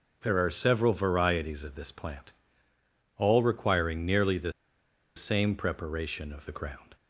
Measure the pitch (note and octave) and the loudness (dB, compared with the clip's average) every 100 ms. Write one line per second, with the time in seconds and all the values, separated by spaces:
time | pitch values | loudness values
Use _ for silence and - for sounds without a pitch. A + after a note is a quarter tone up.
0 | _ _ A#2 F#2+ F2 - B2 A#2 A#2 F2+ | _ _ 0 2 2 2 2 4 2 2
1 | F#2+ F2+ F2+ F2 D#2 C#2+ D2 D2 - - | 2 4 2 2 -2 -8 -10 -12 -14 -12
2 | E2 C#2+ - _ _ _ _ _ _ _ | -12 -12 -16 _ _ _ _ _ _ _
3 | _ - G#2 A#2 A#2+ G#2+ G#2 F2+ E2 E2 | _ 0 4 6 4 0 2 2 2 -2
4 | E2+ G2+ G2 F#2 F2 - _ _ _ _ | 0 2 2 0 -4 -8 _ _ _ _
5 | _ - - G#2 G#2 G2 F#2 D#2+ D#2+ D#2+ | _ -10 -2 0 0 0 -4 -4 -6 -6
6 | D#2+ - D2+ C#2+ - D2+ D2 D2 - - | -6 -8 -10 -10 -12 -10 -10 -10 -20 -20